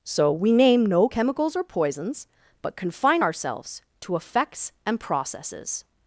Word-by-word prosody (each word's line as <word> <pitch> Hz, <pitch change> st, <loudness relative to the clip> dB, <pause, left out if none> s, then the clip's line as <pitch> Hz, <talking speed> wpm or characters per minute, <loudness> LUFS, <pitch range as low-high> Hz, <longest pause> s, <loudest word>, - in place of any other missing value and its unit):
So, 145 Hz, -1 st, +2 dB
we 190 Hz, +10 st, +1 dB
name 245 Hz, -1 st, +7 dB
no 180 Hz, +1 st, +4 dB
chemicals 275 Hz, +6 st, -1 dB
or 365 Hz, -, -1 dB
poisons 170 Hz, -, -4 dB, 0.3 s
but -, -, -7 dB
confine 270 Hz, -, +1 dB
ourselves -, -, -3 dB, 0.2 s
to 180 Hz, -3 st, -4 dB
effects 240 Hz, -, -3 dB
and 220 Hz, +1 st, -1 dB
processes. -, -, -5 dB
225 Hz, 140 wpm, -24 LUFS, 175-265 Hz, 0.3 s, name